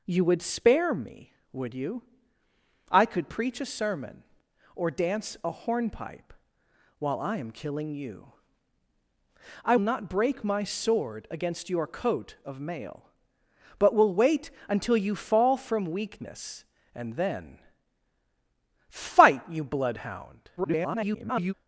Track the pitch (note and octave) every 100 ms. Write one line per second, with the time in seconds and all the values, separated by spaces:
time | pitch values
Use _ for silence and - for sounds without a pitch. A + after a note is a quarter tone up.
0 | - F3+ F3 F3 - - A#3 C#4+ F4 F#3+
1 | G#2+ - - _ _ C3 B2 B2+ C#3+ A#3+
2 | _ _ _ _ _ _ _ _ _ F#3
3 | A3 F3+ D3+ - B3 - C4+ - G#3+ E3+
4 | A#2+ - _ _ _ _ _ - E3+ D3+
5 | E3+ G#3+ - - E3+ E3 - A#3+ A#3 -
6 | A2 - _ - _ _ _ _ _ _
7 | D3 A#2+ D3+ G#3+ A2+ - D3+ D3 D3+ C#3+
8 | C3+ F#2 - _ _ _ _ _ _ _
9 | _ _ _ _ - - - A#3 G3+ B3+
10 | G3 F#3 B3 - G#3 G3+ G3+ - - A3+
11 | C3 A2 - D#3 F3 E3 - F3 D3+ -
12 | A#3+ D3 - - - C3+ D3+ E3 G#2 -
13 | _ _ _ _ _ _ - - G3+ A3
14 | G#3+ F3+ B3+ D#4 - - - G3+ - A3+
15 | G3 G3+ - A3 B3 C4 - A3 F3+ F3+
16 | G#3+ - - - - - _ _ _ B2
17 | A#2 A#2+ F#3+ A2 D#2 - _ _ _ _
18 | _ _ _ _ _ _ _ _ _ -
19 | - - D4+ C3+ - D#3+ C#3 C#3+ B2+ A2
20 | A2+ F#2 - - - - F#3 D#3+ E3+ A3+
21 | G3+ G#3+ G#3+ A#3+ F3+ F#3+